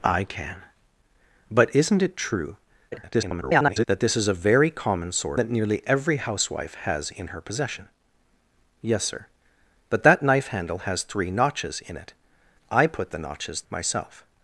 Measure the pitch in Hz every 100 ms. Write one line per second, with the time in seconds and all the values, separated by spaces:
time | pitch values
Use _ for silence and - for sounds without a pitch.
0 | - 90 98 - 78 90 - _ _ _
1 | _ _ _ _ _ 110 117 135 156 196
2 | 185 - - 101 69 - _ _ _ -
3 | - 117 101 87 - 160 143 - 117 98
4 | 117 117 104 90 98 123 160 160 113 92
5 | 87 - 78 71 113 120 107 107 - 139
6 | 147 143 - 101 - 76 80 - - 76
7 | 73 - 85 85 - 110 135 - 98 _
8 | _ _ _ _ _ _ _ _ 113 110
9 | - - - _ _ _ _ _ _ 117
10 | 147 175 139 135 - 101 85 87 - 92
11 | - 104 90 95 139 - 71 - - 78
12 | - _ _ _ _ _ _ 113 160 -
13 | 95 80 73 78 - 78 _ 87 85 -
14 | 85 - _ _